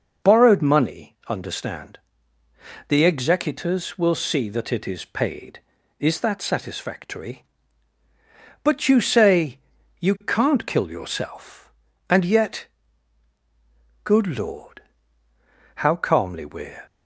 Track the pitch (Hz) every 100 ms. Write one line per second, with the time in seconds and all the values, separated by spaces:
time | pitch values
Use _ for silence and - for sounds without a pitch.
0 | _ _ 190 226 240 185 143 147 107 85
1 | - _ - 98 92 - 87 82 73 -
2 | _ _ _ _ _ _ - - - 147
3 | 165 147 127 180 165 131 170 185 - -
4 | 170 165 - 151 107 110 - 113 - 90
5 | - - 107 73 - - _ _ _ _
6 | 147 160 226 196 - 147 - - - -
7 | - 92 90 131 _ _ _ _ _ _
8 | _ _ _ _ - _ 294 285 - 262
9 | - 233 214 180 156 - _ _ _ _
10 | 175 202 - - 269 285 - 147 87 85
11 | - - - - - - _ _ _ _
12 | _ 190 175 220 214 - - _ _ _
13 | _ _ _ _ _ _ _ _ _ _
14 | - 214 196 117 82 73 - - _ _
15 | _ _ _ _ _ _ _ - 147 170
16 | - 147 92 85 73 80 76 - - _